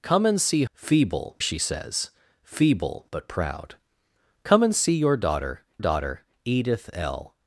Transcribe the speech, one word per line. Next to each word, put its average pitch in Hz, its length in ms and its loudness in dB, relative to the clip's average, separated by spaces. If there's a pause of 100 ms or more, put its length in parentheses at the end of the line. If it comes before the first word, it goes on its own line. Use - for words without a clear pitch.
"Come 190 240 2
and 208 160 2
see 151 300 0
feeble," 117 680 0
she - 180 -4
says, - 520 -6 (320)
feeble 107 720 0
but - 160 -8
proud. 76 480 -6 (680)
"Come 220 200 6
and 220 100 2
see 170 220 2
your 143 200 2
daughter 76 480 -4 (140)
daughter, 71 460 -2 (200)
Edith 120 480 -2
L" 73 420 -6 (120)